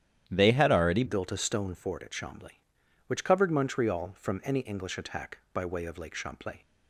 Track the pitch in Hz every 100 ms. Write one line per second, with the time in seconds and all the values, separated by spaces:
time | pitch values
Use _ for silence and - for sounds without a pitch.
0 | _ _ _ 92 104 123 143 101 85 90
1 | 127 101 92 98 - 104 98 87 98 82
2 | - - 69 - 80 _ _ _ _ _
3 | _ 127 - 185 190 151 135 - 113 87
4 | 90 95 - 95 - 135 113 101 92 -
5 | - - - - _ - 90 87 85 82
6 | 80 - - 71 - - _ _